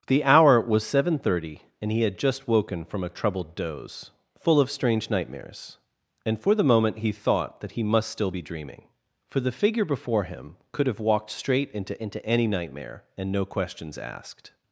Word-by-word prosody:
The 135 +3 +3
hour 140 -2 +9
was 110 -2 +1
seven 140 +7 +1
thirty 80 - -2 0.2
and 105 0 -4
he 115 +1 +1
had 105 -4 0
just 135 0 -1
woken 100 -7 +1
from 95 +1 -5
a 90 - -4
troubled 90 -3 -3
doze, 80 -3 -8 0.3
full 160 -3 +3
of 140 -1 +3
strange 115 -5 0
nightmares, 95 -5 -6 0.5
and 110 -1 -1
for 205 - +3
the 210 - +2
moment 110 -4 +4
he 110 -1 0
thought 105 0 -1
that - - -9
he 115 - -3
must 110 +1 +2
still 100 -3 -2
be 90 -1 -5
dreaming, 75 -2 -11 0.4
for 135 - -2
the 130 0 -1
figure 210 - +1
before 120 - -1
him 90 -2 -13
could 145 -2 -1
have 115 -4 -2
walked 105 -1 +1
straight 135 +4 0
into 105 +1 -7
into 110 -2 -8
any 115 +1 +2
nightmare 85 -8 -5
and 95 0 -5
no 100 -1 0
questions 80 -4 -6
asked. - - -12
110 Hz, 190 wpm, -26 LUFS, 95-130 Hz, 0.5 s, hour